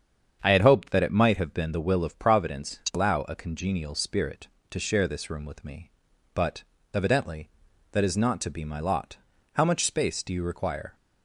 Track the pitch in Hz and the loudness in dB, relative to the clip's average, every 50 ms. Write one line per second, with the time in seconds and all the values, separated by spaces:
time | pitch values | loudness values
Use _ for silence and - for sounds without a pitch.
0 | _ _ _ _ _ _ _ _ - 98 98 92 98 135 139 101 - - - 95 | _ _ _ _ _ _ _ _ 4 6 6 8 8 8 6 6 4 0 2 2
1 | 87 - - 104 117 117 101 90 92 76 _ 90 80 80 80 85 76 90 95 90 | 2 4 4 4 6 6 4 2 -2 -2 _ -4 -4 -2 -2 -2 0 2 2 2
2 | 82 76 - _ - 117 110 107 85 76 71 67 71 - - - _ - - 87 | 0 -2 -6 _ 2 4 4 4 2 -2 -8 -8 -10 -12 -14 -8 _ -6 -2 0
3 | 95 104 87 76 69 - 80 - - 87 80 - 90 95 95 87 78 73 76 - | 0 2 0 0 -2 -6 -10 -10 -8 -8 -8 -6 -4 -4 -4 -4 -6 -6 -6 -8
4 | - - - 104 80 67 - _ - _ _ _ _ _ - 92 - - 110 104 | -8 -4 -2 -2 -2 -2 -6 _ -20 _ _ _ _ _ -8 -8 -4 0 0 0
5 | 95 82 73 73 - - 82 76 73 73 73 - - 73 71 - 90 _ _ _ | 0 0 -4 -8 -10 -10 -10 -10 -10 -12 -14 -14 -14 -14 -14 -14 -18 _ _ _
6 | _ _ _ _ _ _ _ - 87 76 - - - _ _ _ _ _ - 101 | _ _ _ _ _ _ _ -2 -2 -2 -2 -8 -20 _ _ _ _ _ -4 -2
7 | 90 95 123 139 - - 80 78 76 _ _ _ _ _ _ _ _ _ - 104 | 2 2 2 0 0 -4 -12 -12 -14 _ _ _ _ _ _ _ _ _ 0 0
8 | 101 95 82 101 113 123 110 90 - - 73 82 78 76 76 76 80 92 95 73 | 0 2 0 0 0 0 -2 -2 -6 -8 -8 -8 -8 -8 -6 -4 -2 -2 -2 -2
9 | - _ - _ _ _ _ _ _ _ _ - 156 170 170 - - - _ 156 | -4 _ -20 _ _ _ _ _ _ _ _ 0 2 2 2 0 -2 -2 _ -2
10 | 147 87 - - - - 92 90 87 87 87 - - 87 73 76 - - _ _ | -2 -2 -4 -6 -6 -4 -4 -4 -4 -4 -4 -4 -4 -4 -4 -6 -10 -14 _ _
11 | _ _ _ _ | _ _ _ _